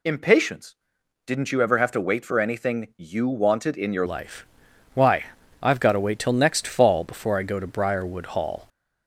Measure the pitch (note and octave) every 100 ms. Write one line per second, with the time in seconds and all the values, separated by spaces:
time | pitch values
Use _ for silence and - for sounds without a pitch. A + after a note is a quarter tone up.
0 | E3 D3+ E3 C4+ - - - _ _ _
1 | _ _ - C3 C#3 C3 A2+ A#2 B2 A#2+
2 | F2+ A#2 - A#2+ G#2+ A#2 B2+ A#2 G#2+ _
3 | E2 G2+ B2+ B2+ G#2 A2 D#3 F#2 G2+ F#2+
4 | F2+ D#2+ - - - _ _ _ _ C3
5 | C3 E2+ - - _ _ B2+ C3+ A2+ G2+
6 | G2+ G#2+ - B2 D3+ - - - A#2 E2+
7 | E2+ - A2+ G2 G2 G2+ F#2 G#2 G2 G2
8 | F#2 F2+ - - D#2 - - _ _ _